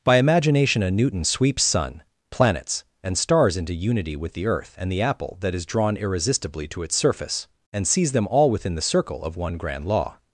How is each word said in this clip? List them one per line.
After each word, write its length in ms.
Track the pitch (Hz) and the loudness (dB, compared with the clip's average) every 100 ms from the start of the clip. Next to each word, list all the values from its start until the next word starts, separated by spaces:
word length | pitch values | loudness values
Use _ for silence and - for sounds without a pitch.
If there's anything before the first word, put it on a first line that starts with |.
By 140 | - 127 | 6 6
imagination 640 | 139 170 151 143 139 117 | 6 4 4 4 4 2
a 80 | 92 | 2
Newton 340 | 98 127 92 | 2 0 0
sweeps 380 | 80 - 135 131 | -2 2 0 2
sun, 400 | - 95 67 - _ _ _ | 0 0 -2 -8 _ _ _
planets, 520 | - 123 78 - - _ _ | 2 2 2 -4 -8 _ _
and 120 | 95 | -6
stars 400 | 92 - 165 120 | -4 2 4 4
into 180 | 85 87 | 0 -4
unity 400 | 85 101 117 80 | -4 -2 -2 -2
with 180 | 73 82 | -6 -6
the 140 | - 104 | -4 -2
earth 280 | 87 - - | -4 -6 -8
and 120 | 92 | -4
the 120 | 95 | 0
apple 340 | 117 - 71 90 | -2 -2 -8 -6
that 120 | 95 | -4
is 120 | 90 85 | -4 -4
drawn 320 | 113 107 107 | 0 0 -2
irresistibly 720 | 101 90 101 135 80 78 73 | -2 -2 -2 -2 -4 -8 -8
to 140 | - | -8
its 140 | 82 - | -4 0
surface, 520 | 143 - 78 - - _ _ | 0 0 -6 -8 -10 _ _
and 120 | 104 92 | -6 -2
sees 260 | - 165 | 0 2
them 140 | 127 101 | 0 0
all 220 | 131 147 | 2 4
within 260 | 107 98 80 | 2 -2 -4
the 60 | |
circle 400 | - 185 - 67 | 0 -2 -2 -6
of 140 | 80 85 | -8 -6
one 220 | 85 82 | -6 -4
grand 280 | 85 69 78 | -6 -6 -2
law. 300 | 104 60 - _ | -2 -2 -8 _